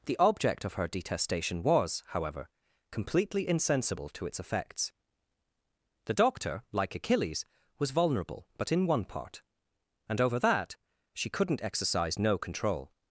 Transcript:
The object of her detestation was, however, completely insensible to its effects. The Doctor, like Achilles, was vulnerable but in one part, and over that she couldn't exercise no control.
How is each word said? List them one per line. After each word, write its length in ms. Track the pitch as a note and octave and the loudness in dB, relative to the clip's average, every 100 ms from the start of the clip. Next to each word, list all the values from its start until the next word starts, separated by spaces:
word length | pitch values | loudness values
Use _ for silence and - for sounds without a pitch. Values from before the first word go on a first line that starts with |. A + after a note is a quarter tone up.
The 120 | - B2+ | -2 4
object 480 | F#3+ G#3 B2 - | 4 4 0 0
of 80 | G2+ | -4
her 140 | - E2+ | -2 -2
detestation 760 | F#2 - F2+ - F2 - F2 | -2 -4 -4 0 -2 -2 -2
was, 400 | G#2+ E3 F2 - - | 4 4 2 -6 -4
however, 420 | F2+ D#2 C#2+ C2 _ _ _ _ | -4 -2 -6 -12 _ _ _ _
completely 560 | - G2+ E3 - G2+ - | -6 0 0 0 -2 0
insensible 600 | E3+ - C#3 - F#2 D2 | 0 2 0 0 -6 -6
to 160 | - | -6
its 140 | F2+ - | -6 -6
effects. 520 | - G2 - - - _ _ _ _ _ _ _ _ _ _ _ | -4 -4 -4 -8 -8 _ _ _ _ _ _ _ _ _ _ _
The 80 | - | -4
Doctor, 500 | A2 B3 - - D2 - | 4 4 4 -6 -6 -4
like 240 | G2+ G2 | -2 -2
Achilles, 500 | - - A#3+ F#2+ D#2 - _ _ _ | -4 0 2 2 -4 -10 _ _ _
was 140 | C#3 | -2
vulnerable 560 | C#3 E3+ A#2 D#2+ - - - | 2 2 2 -2 -8 -12 -8
but 140 | G#2 | 0
in 160 | E3+ F3+ | 2 2
one 180 | C#3+ | 2
part, 360 | F#2+ - B1 - _ _ _ _ _ _ - | 0 -8 -10 -16 _ _ _ _ _ _ -4
and 100 | A2+ | 2
over 200 | B2 A#2+ | 2 4
that 360 | A3 D3+ F2+ - _ _ _ | 2 2 -2 -12 _ _ _
she 160 | - G#2+ | -8 -6
couldn't 340 | - F#3+ D3+ | -2 0 0
exercise 540 | G#2 - F#2+ F2+ E2+ F2 | -2 -2 0 2 0 2
no 200 | G#2+ G2 | 2 2
control. 540 | - F2 G#2+ D#2+ C2+ _ _ | -2 -2 0 -2 -6 _ _